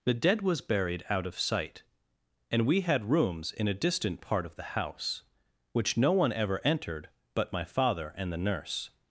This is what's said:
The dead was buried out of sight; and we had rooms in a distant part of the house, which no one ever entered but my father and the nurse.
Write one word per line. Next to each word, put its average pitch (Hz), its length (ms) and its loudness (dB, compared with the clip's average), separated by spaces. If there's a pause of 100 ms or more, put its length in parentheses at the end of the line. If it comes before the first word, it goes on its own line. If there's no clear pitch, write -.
The 123 120 4
dead 185 260 2
was 185 200 2
buried 90 500 0
out 92 160 0
of 87 120 -8
sight; - 440 -4 (680)
and 117 160 2
we 180 160 4
had 131 300 0
rooms 95 400 2
in 107 160 0
a 98 120 0
distant 110 400 0
part 90 280 -2
of - 80 -14
the - 180 -10
house, - 480 -4 (520)
which 113 220 0
no 131 160 4
one 170 220 2
ever 98 320 0
entered 85 440 -2 (260)
but - 180 0
my 87 120 -2
father 90 520 0
and 92 160 -2
the 82 40 -2
nurse. 90 520 -2 (200)